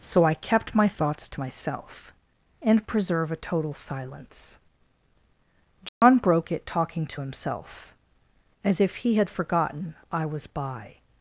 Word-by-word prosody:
So 175 -3 +5
I 155 - +5
kept 225 +8 0
my 215 -1 +7
thoughts 150 -6 -2
to - - -8
myself, 130 -2 -8 0.5
and 220 0 +4
preserve 170 -7 0
a - - -2
total 155 -2 -3
silence. 135 -2 -10 1.3
John 250 +2 +7
broke 170 -6 +2
it 165 - -4
talking 165 -1 -2
to 145 - -6
himself 135 -1 -7 0.7
as 200 -1 +3
if 195 -2 +3
he 235 -2 +1
had 210 -3 +3
forgotten 165 -2 -2 0.2
I 165 -2 -1
was 150 -1 -6
by. 130 -8 -8
165 Hz, 140 wpm, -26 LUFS, 150-195 Hz, 1.3 s, my